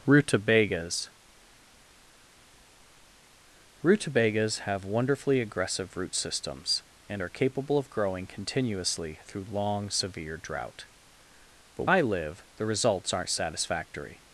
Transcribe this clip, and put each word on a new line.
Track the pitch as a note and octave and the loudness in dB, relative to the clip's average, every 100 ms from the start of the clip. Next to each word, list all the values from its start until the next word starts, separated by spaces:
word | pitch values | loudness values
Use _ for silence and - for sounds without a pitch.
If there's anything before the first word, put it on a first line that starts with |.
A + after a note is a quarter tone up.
| - | 8
Rutabagas | D3 C#3+ A2+ A2 A2 G#2 F2+ E2+ - - - - - - - - - - - - - - - - - - - - - - - - - - - - - | 6 6 2 6 6 6 0 -2 -6 -8 -16 -20 -20 -20 -20 -20 -20 -20 -20 -20 -20 -20 -20 -20 -20 -20 -20 -20 -20 -20 -20 -20 -20 -20 -20 -20 0
Rutabagas | - G#3+ - B2+ A2+ G#2+ A2 - | 4 4 4 4 4 4 0 0
have | - G2 | -2 -2
wonderfully | F#2+ A2 B2+ C#3 - C3+ | 0 0 2 2 2 2
aggressive | A2 - F#2 - F#2+ | 2 -2 -2 -4 -6
root | - F2 | -6 -4
systems | - - - D#2 C2+ - - - - - | -4 -4 -6 -6 -8 -2 -4 -4 -20 -10
and | G2+ | -6
are | F2 | -6
capable | - C3 C#3 C#3 C#3+ | 0 0 0 0 0
of | B2+ | 0
growing | - G2+ F#2 | -2 -2 -2
continuously | F#2 - G2 C#3 B2+ G2 F2 - D#2+ D#2 - | -8 -8 -4 -2 0 -2 -2 -4 -6 -10 -12
through | G#2 G2 | -10 -6
long, | G2+ G2+ G2+ G2+ | -2 0 -2 -2
severe | - G2 E2+ D#2+ D#2 | -2 -4 -6 -8 -10
drought. | - C#2+ A#1+ - - - - - - - - - - - | -8 -8 -8 -12 -20 -20 -20 -20 -20 -20 -20 -20 -18 -4
But | |
I | - F#3 | 2 2
live, | B2+ F#2 D2+ F2+ - - | 2 -2 -4 -10 -20 -6
the | |
results | A2 G#2 A#2+ F#2+ - | -4 0 2 0 -2
aren't | F#2 E2+ | -4 -4
satisfactory. | - F2 E2 - E2 - - D2 - - | -4 -4 -4 -4 -4 -6 -12 -12 -16 -20